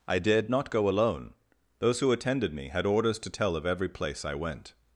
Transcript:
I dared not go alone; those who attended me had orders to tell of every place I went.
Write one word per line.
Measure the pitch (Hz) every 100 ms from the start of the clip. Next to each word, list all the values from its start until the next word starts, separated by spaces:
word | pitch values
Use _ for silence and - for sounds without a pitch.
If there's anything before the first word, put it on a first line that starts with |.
| -
I | 92
dared | 98 107 110
not | 127 139
go | 113 101
alone; | 95 117 73 57 - _ _ _ _
those | 117 120
who | 135
attended | 120 131 135 98
me | 76 69
had | 90
orders | 95 104 113 107
to | 95
tell | - 104
of | 82
every | 87 90 92
place | - 78 71
I | 76
went. | 71 82 64 - _ _